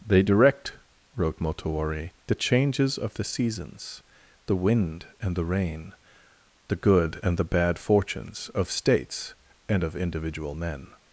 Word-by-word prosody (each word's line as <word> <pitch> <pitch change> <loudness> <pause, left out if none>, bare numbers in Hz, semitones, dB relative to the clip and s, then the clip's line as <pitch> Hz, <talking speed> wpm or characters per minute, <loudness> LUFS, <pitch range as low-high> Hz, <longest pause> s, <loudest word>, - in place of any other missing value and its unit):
"They 95 -3 +6
direct," 135 +8 +5 0.4
wrote 80 - -1
Motowori, 80 0 -4 0.2
"the - - +2
changes 135 +1 +2
of 110 -2 -5
the 110 - -4
seasons, 110 -3 -5 0.4
the - - +1
wind 95 -3 +1
and 95 -6 -3
the 85 -1 -1
rain, 90 0 -3 0.7
the - - -1
good 85 -5 +3
and 90 -2 0
the 100 - +2
bad 85 0 +1
fortunes 105 -2 0
of - - -2
states - - 0 0.3
and 95 -5 +1
of 80 +1 -4
individual 80 -4 -5
men." 80 -3 -8
90 Hz, 140 wpm, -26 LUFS, 80-105 Hz, 0.7 s, They